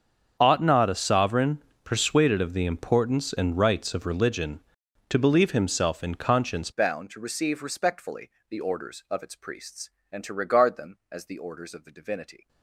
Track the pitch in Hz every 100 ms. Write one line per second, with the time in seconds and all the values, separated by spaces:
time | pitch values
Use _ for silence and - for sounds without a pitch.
0 | _ _ _ _ 123 147 160 131 107 92
1 | - 101 98 120 135 151 _ _ - 113
2 | - 151 151 98 87 92 87 85 - 120
3 | 117 135 - - 90 85 107 92 - 90
4 | 87 85 120 92 78 73 _ _ _ _
5 | _ 131 139 156 190 127 95 - 87 -
6 | 87 85 - 123 123 85 80 - 98 78
7 | 98 110 113 - 160 147 143 - 180 175
8 | - 65 - _ _ 110 90 85 62 -
9 | _ 98 - - - - - - - _
10 | _ 101 101 101 92 120 123 98 80 98
11 | _ 87 - 95 87 80 85 82 82 80
12 | 80 98 78 - _ _